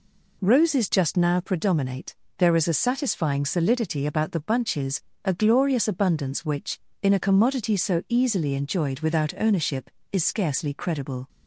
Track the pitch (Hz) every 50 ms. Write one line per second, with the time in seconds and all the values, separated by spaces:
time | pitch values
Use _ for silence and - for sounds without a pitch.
0 | _ _ _ _ _ _ _ _ 190 180 233 294 330 320 - 269 214 - - 190
1 | 170 - - 180 175 175 175 180 - - 190 160 - 202 175 156 131 127 127 127
2 | - - - _ - - _ - 180 175 165 165 160 170 160 - - 240 269 -
3 | 294 226 - - 165 147 139 139 143 - - 175 165 185 247 - 226 - - 143
4 | 139 147 151 156 156 - - 160 - - 226 247 233 - - 151 135 135 139 -
5 | - - - _ _ 190 180 - 214 214 226 262 277 277 269 233 - - 196 -
6 | 202 185 165 147 143 131 139 - - 151 143 147 - - - _ - - - _
7 | - 196 196 185 - 202 190 190 214 262 269 262 - - 214 185 - - 185 165
8 | - _ 233 240 254 247 220 185 156 143 139 139 143 - - 180 151 139 135 139
9 | 151 160 160 160 151 151 - - 208 220 208 170 - - 135 131 - - _ -
10 | - _ - 185 147 - - - 190 151 139 - - 147 139 - - 180 160 147
11 | 135 143 131 127 131 _ _ _ _